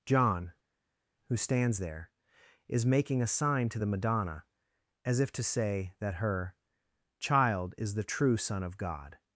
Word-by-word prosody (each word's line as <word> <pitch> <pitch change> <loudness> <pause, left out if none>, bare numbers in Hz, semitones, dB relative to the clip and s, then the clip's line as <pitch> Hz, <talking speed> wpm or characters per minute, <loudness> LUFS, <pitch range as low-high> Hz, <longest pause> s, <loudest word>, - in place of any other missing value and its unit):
John, 110 -10 +3 0.7
who 120 - 0
stands 120 -2 +2
there, 85 -3 -8 0.6
is 120 0 0
making 135 0 +3
a 120 - +1
sign 140 -3 +2
to 110 - -6
the 105 - -1
Madonna, 100 -5 -1 0.6
as 125 +1 +2
if 140 - +1
to 125 - -4
say 100 -5 -1
that 100 -2 -3
her 95 -2 -2 0.6
Child 110 -10 +3
is 105 -2 -3
the 110 - -1
true 125 +4 +2
Son 100 -3 -2
of 90 +2 -9
God. 75 -4 -7
110 Hz, 155 wpm, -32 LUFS, 95-125 Hz, 0.7 s, John